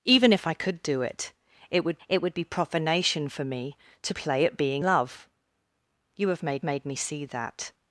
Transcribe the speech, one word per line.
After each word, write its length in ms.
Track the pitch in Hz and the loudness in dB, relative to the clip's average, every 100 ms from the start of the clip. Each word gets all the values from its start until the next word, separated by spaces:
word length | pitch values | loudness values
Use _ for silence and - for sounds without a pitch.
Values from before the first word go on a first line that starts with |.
Even 280 | - 254 240 | 4 6 8
if 140 | 196 160 | 6 2
I 80 | |
could 260 | 160 185 170 | -2 -4 -2
do 220 | - 135 | -2 0
it, 280 | 123 - - _ _ _ - | -2 -4 -12 _ _ _ -2
it 160 | 175 | 0
would 140 | 170 160 - | 0 -4 -2
it 140 | 185 | 0
would 140 | 175 | 0
be 80 | 175 | -2
profanation 840 | 165 - 170 170 160 170 180 160 143 | -4 -2 0 0 2 2 2 -2 -4
for 160 | - | -4
me 320 | 135 127 131 - - _ | -4 -4 -8 -12 -20 _
to 100 | - | -8
play 340 | - 156 131 | -6 -2 2
at 120 | 160 - | 2 2
being 280 | 139 139 | 0 2
love. 480 | 180 170 127 - - _ _ _ _ _ _ _ _ | 2 2 0 -8 -20 _ _ _ _ _ _ _ _
You 140 | - 196 | -4 -2
have 120 | 175 | -2
made 240 | 151 139 | -2 -2
made 240 | 160 143 | -2 -4
me 100 | 143 | -4
see 300 | 135 - 151 | -6 -6 -6
that." 460 | 139 123 117 - - _ _ | -8 -6 -8 -10 -16 _ _